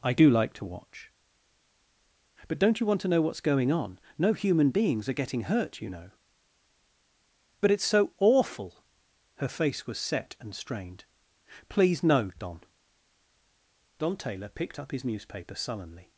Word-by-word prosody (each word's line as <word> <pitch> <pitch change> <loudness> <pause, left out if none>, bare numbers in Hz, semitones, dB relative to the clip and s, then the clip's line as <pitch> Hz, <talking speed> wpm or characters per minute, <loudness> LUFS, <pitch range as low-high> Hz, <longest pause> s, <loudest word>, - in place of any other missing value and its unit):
I 125 -2 +1
do 155 +4 +9
like 115 -4 +3
to - - -10
watch." - - -14 1.4
"But - - -4
don't 215 +4 +4
you 235 - 0
want 210 -3 +1
to - - -3
know 170 -2 +4
what's 160 +1 -2
going 140 -3 +2
on? 145 - -3 0.2
No 195 +7 +3
human 170 -10 +3
beings 130 - 0
are 135 - -1
getting 130 -3 -3
hurt, 220 +6 -2
you - - -9
know." 90 0 -13 1.5
"But 205 - +4
it's 200 -1 +3
so 210 -1 +3
awful!" 205 - +2 0.5
Her - - -3
face - - -2
was - - -7
set - - -3
and 105 -3 -13
strained. 95 -5 -10 0.6
"Please, 180 -6 +3
no, 135 - +4
Don." 85 -2 -11 1.4
Don 165 +5 -2
Taylor 100 - -8
picked 145 +6 -8
up 145 - -11
his 135 -1 -6
newspaper 110 -5 -8
sullenly. 90 -6 -8
140 Hz, 155 wpm, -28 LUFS, -, 1.5 s, do